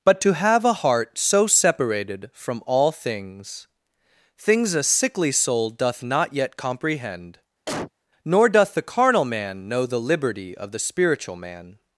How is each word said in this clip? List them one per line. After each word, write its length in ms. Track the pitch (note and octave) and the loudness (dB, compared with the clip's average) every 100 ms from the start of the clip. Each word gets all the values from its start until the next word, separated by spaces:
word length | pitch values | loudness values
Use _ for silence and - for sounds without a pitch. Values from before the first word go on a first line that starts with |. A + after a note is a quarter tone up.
But 180 | - F#3+ | 4 4
to 120 | G3+ | 2
have 320 | D#3+ G#3 A3+ | 2 2 4
a 160 | A#3+ A3 | 2 2
heart 360 | C#3+ A#2+ A2+ - | 2 0 -2 -4
so 280 | - G3+ | 2 2
separated 840 | A2 - F3 - B2 G#2 G2 G2 G#2 | 4 4 4 2 -2 -2 -4 -10 -12
from 300 | - - A#2 | -12 -8 -8
all 260 | - B2+ D3 | -2 2 2
things 760 | D3+ B2 G#2+ F#2+ G2 G2+ - - _ _ _ _ _ _ _ | 0 -8 -8 -10 -16 -16 -16 -18 _ _ _ _ _ _ _
things, 360 | - A3+ A3+ | 2 2 2
a 80 | E3 | 0
sickly 500 | C#3+ - C4 - D#3 | 0 0 0 0 0
soul 380 | - - A#2+ A2+ | 0 0 0 -2
doth 320 | A#2 B2+ A#2+ | 0 -2 -2
not 320 | B2 C#3 E3+ | -4 -2 -2
yet 240 | C#3 C3 - | -2 -4 -4
comprehend, 800 | B2+ B2 D#3+ D#3 A#2+ F2+ F2 - _ _ - - - _ _ _ | -8 -4 -4 -4 -8 -12 -16 -20 _ _ -8 -6 -8 _ _ _
nor 240 | D#3 F#3 A#3 | 0 4 6
doth 240 | G#3 G3 | 6 4
the 100 | - | 0
carnal 440 | - - B3+ A3 C3 | -4 2 4 4 0
man 420 | A2 G2+ F#2+ F#2+ | -2 -6 -8 -6
know 160 | B2 | -4
the 160 | B2+ B2 | -2 -2
liberty 560 | A#2 E3 C3+ G2+ F#2 - | 0 0 0 -4 -10 -12
of 160 | G2+ | -10
the 60 | G#2+ | -8
spiritual 580 | - - F3 C#3+ - F2+ | -6 0 0 0 -4 -12
man. 420 | F2 F2 F2 G2+ _ | -12 -14 -16 -20 _